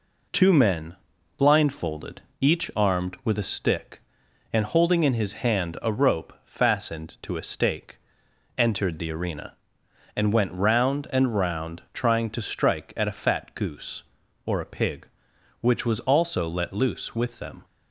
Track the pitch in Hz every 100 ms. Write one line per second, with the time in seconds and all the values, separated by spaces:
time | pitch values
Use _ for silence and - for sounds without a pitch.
0 | _ _ _ - 190 165 110 82 80 85
1 | _ _ _ _ 139 151 151 - 82 78
2 | 82 - - _ 139 165 - - 101 90
3 | 90 - 117 104 101 - 127 85 - -
4 | _ _ _ _ _ 113 104 165 170 175
5 | 151 117 104 - 120 104 85 85 107 107
6 | 135 82 - - _ - 120 101 - 80
7 | 80 - - 85 - - 113 78 - -
8 | _ _ _ _ _ - 117 104 95 80
9 | 82 80 87 73 - _ _ _ _ _
10 | _ - 104 110 98 90 104 117 127 143
11 | 143 131 131 107 92 82 82 82 - -
12 | 120 113 113 113 - - 131 80 - -
13 | 104 - - 87 - - 95 73 - -
14 | _ _ _ _ - 95 80 - 107 73
15 | - _ _ _ _ _ 120 117 120 107
16 | - 147 170 - 82 87 87 101 127 -
17 | - 113 120 - 78 - _ _ _